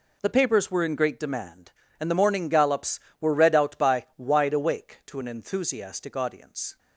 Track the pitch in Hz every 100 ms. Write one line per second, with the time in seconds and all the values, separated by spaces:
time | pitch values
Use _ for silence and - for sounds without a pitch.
0 | _ _ 202 240 254 220 - 180 165 151
1 | 156 139 147 131 90 95 87 _ _ _
2 | 165 170 208 196 165 156 147 139 - -
3 | _ _ 156 147 165 156 147 - 139 127
4 | - - 127 147 143 147 147 127 _ -
5 | - 139 123 117 - 190 175 120 98 -
6 | 139 135 127 95 - - - - _